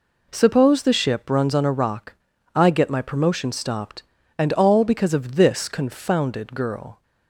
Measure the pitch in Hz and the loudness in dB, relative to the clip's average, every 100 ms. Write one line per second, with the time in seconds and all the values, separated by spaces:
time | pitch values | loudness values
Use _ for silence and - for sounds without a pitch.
0 | _ _ _ - 226 247 269 285 269 240 | _ _ _ 0 2 6 4 4 0 0
1 | - 117 - 135 139 147 143 135 120 107 | 0 -4 -2 0 2 0 0 -2 -4 -4
2 | - _ _ _ _ 151 175 160 143 135 | -14 _ _ _ _ 2 2 2 0 -2
3 | - 139 156 180 127 - - 110 104 - | -4 -2 -2 -2 -6 -6 -6 -8 -8 -16
4 | _ _ _ - 151 - 196 208 226 226 | _ _ _ -4 -2 2 4 4 2 0
5 | 190 156 127 135 175 - - - 131 - | 0 -2 -2 4 4 2 -8 -6 -6 -6
6 | - 175 139 113 110 127 120 104 - - | -2 -2 -2 -4 -10 -6 -6 -6 -12 -20
7 | _ _ | _ _